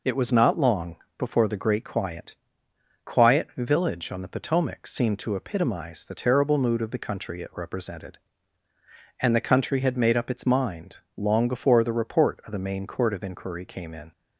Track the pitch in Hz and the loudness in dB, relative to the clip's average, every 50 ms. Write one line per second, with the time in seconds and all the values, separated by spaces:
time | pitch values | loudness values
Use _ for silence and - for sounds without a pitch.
0 | _ 135 113 135 127 117 127 113 117 143 - 170 147 127 107 90 85 87 80 _ | _ -2 0 0 0 4 6 6 6 6 4 4 2 2 2 2 -2 -6 -10 _
1 | _ _ _ - 131 - - 120 113 101 107 98 - 113 104 110 - - - 117 | _ _ _ -8 -8 0 2 2 2 2 0 -2 0 0 0 0 -2 -4 -4 -2
2 | 101 90 82 85 - - - _ _ _ _ _ _ _ _ _ _ _ _ _ | -2 -2 -6 -10 -14 -16 -20 _ _ _ _ _ _ _ _ _ _ _ _ _
3 | _ - - 127 117 117 131 156 - _ _ - 123 120 143 170 185 151 87 85 | _ -2 4 6 6 6 6 4 0 _ _ -6 0 0 2 2 2 -2 -4 -4
4 | - - 101 92 92 90 - 110 - - 156 175 170 113 - _ - - - - | -8 -8 -6 -6 -8 -6 -6 -8 -2 0 0 0 0 0 -4 _ -10 -8 -2 0
5 | 123 110 104 - - 117 101 95 _ - - 196 180 131 98 87 80 85 82 - | 0 0 0 -2 -4 -4 -4 -4 _ -6 -4 -2 0 0 -2 -4 -8 -10 -12 -12
6 | - - 95 - - 123 127 143 143 143 151 143 131 120 117 113 117 110 - 113 | -12 -10 -10 -2 2 2 4 4 4 2 2 2 2 2 0 0 -2 -4 -4 -6
7 | - - 101 95 - - 87 87 85 - - - 87 - - 95 - - 87 82 | -4 -6 -6 -6 -6 -8 -8 -8 -8 -8 -8 -8 -8 -6 -6 -6 -6 -6 -8 -10
8 | - 69 - _ _ _ _ _ _ _ _ _ _ _ _ _ _ _ - - | -12 -14 -16 _ _ _ _ _ _ _ _ _ _ _ _ _ _ _ -20 -20
9 | - _ _ _ - 123 117 117 - - 131 135 131 - 139 131 135 135 123 127 | -20 _ _ _ 2 2 2 2 4 4 4 4 4 0 -2 0 0 0 0 2
10 | 117 117 117 120 - - 123 - - 127 123 135 131 107 87 82 87 90 - - | 2 2 2 2 0 -2 -6 -4 0 0 0 0 0 -2 -6 -8 -12 -14 -20 -20
11 | _ _ _ - 101 104 107 113 120 123 127 - - 139 123 117 113 120 113 117 | _ _ _ -4 0 2 2 2 2 0 -2 0 4 4 6 6 4 2 -2 -4
12 | 110 _ - 170 151 104 - - - - 104 95 95 98 98 98 98 - - - | -4 _ 2 2 2 2 0 -4 -10 -8 -6 -4 -2 -2 -4 -4 -6 -6 -4 -2
13 | 123 113 101 87 104 95 90 - - 95 87 87 92 - - - 87 80 82 80 | -2 -2 -2 -2 -6 -8 -8 -8 -8 -8 -8 -8 -10 -10 -10 -10 -10 -10 -10 -12
14 | 78 80 _ _ _ _ _ | -14 -16 _ _ _ _ _